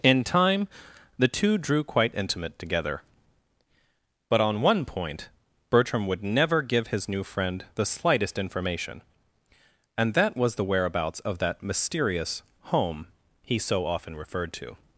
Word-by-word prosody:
In 130 -1 +8
time 190 +6 +4 0.5
the 130 - +6
two 205 - +2
drew 150 -4 +1
quite 115 -4 +2
intimate 95 -4 -3
together. - - -3 1.3
But 115 - +5
on 105 0 +1
one 195 - +4
point 85 -8 -7 0.4
Bertram 120 -3 +4
would 95 0 -3
never 155 +10 +3
give 120 -4 0
his 105 -4 -3
new 95 -1 -3
friend 95 -1 -4
the - - 0
slightest - - +1
information; 90 -2 -4 0.9
and 115 -1 +2
that 210 +3 +4
was 120 -2 +1
the 105 - -1
whereabouts 90 -4 0
of 100 -4 -5
that - - -2
mysterious - - -1 0.2
"home" 80 -2 -1 0.4
he 120 - -1
so 95 -3 0
often 85 -2 -4
referred 85 +2 -6
to. - - -11
105 Hz, 145 wpm, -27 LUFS, 90-130 Hz, 1.3 s, In